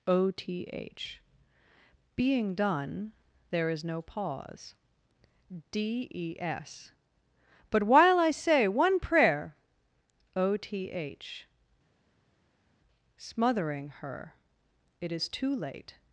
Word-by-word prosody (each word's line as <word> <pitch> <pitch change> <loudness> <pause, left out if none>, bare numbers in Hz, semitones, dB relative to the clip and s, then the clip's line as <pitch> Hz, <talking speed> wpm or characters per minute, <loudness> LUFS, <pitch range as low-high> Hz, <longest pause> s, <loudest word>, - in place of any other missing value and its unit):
O 185 +1 +3
T 180 -1 -8
H. - - -10 0.9
Being 250 -7 +1
done, 200 +1 -2 0.4
there 165 -2 0
is 160 -1 -4
no 165 0 -5
pause. 205 +5 -9 1.0
D 220 +4 -3
E 165 -1 -7
S. - - -8 0.8
But 215 -1 +3
while 310 - +9
I 330 -2 +5
say 290 -6 +4
one 330 - +3
prayer! 160 - +4 0.8
O 190 +2 +1
T 200 -2 -8
H. 180 - -9 1.7
(smothering 180 - -2
her.) - - -11 0.7
It 175 -1 -6
is 165 0 -2
too 275 +1 -2
late. - - -10
200 Hz, 100 wpm, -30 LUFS, 170-255 Hz, 1.7 s, while